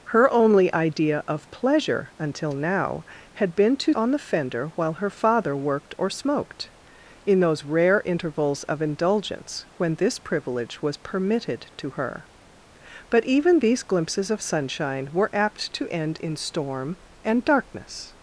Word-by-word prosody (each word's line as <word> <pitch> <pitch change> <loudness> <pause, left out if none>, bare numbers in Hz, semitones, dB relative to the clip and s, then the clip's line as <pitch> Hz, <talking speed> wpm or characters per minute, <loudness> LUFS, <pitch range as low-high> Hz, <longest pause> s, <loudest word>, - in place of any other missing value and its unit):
Her 235 +4 +6
only 215 -6 +6
idea 160 -2 +1
of 155 0 -5
pleasure 275 +3 +1
until 155 0 -4
now 160 +8 -2 0.3
had 195 -6 -1
been 220 +7 +5
to 315 +2 +2
on 225 +1 +1
the 295 - +1
fender 130 - -3
while 165 -2 -1
her 200 +4 -3
father 220 -9 +2
worked 140 0 -3
or 190 - -1
smoked, 285 +8 -4 0.6
in 195 -2 +5
those 155 -4 +2
rare 170 +7 +4
intervals 155 -5 -2
of 160 -1 -4
indulgence 170 +7 -2
when 165 -3 -1
this 195 +8 +1
privilege 125 - -5
was 150 -1 -2
permitted 200 +4 -3
to - - -8
her; - - -7 0.8
but 230 -1 +5
even 295 +6 +5
these 245 0 +3
glimpses 190 +2 -1
of 215 -2 -1
sunshine 135 -4 -3
were 200 +5 +2
apt 210 +1 0
to - - -4
end 160 -2 -3
in 155 - -5
storm 140 +1 -5 0.3
and 225 +3 +1
darkness. 285 -4 -1
175 Hz, 150 wpm, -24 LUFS, 150-220 Hz, 0.8 s, Her